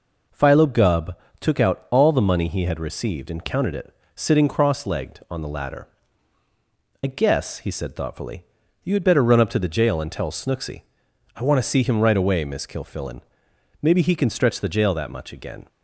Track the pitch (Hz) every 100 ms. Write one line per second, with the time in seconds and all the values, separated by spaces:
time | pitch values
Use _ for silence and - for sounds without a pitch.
0 | _ _ _ _ 147 143 156 120 95 85
1 | 82 - _ _ - 151 107 - _ 127
2 | 151 143 98 90 85 92 87 82 80 -
3 | 110 78 69 82 - 135 113 69 - _
4 | _ - - 151 147 - 143 143 101 76
5 | 65 - - 85 76 73 67 - - _
6 | _ _ _ _ _ _ _ _ _ _
7 | 135 - 214 80 - - 101 - 71 -
8 | 65 - 65 80 _ _ _ _ - 202
9 | 180 160 120 120 110 110 90 113 117 82
10 | 80 - 82 - - 131 - - _ _
11 | _ _ _ - 131 143 - 135 127 110
12 | 110 101 95 90 73 69 - 82 71 -
13 | 67 60 _ _ _ _ _ _ 147 180
14 | 175 175 120 - 123 - 95 101 104 80
15 | 71 64 - 69 69 52 50 _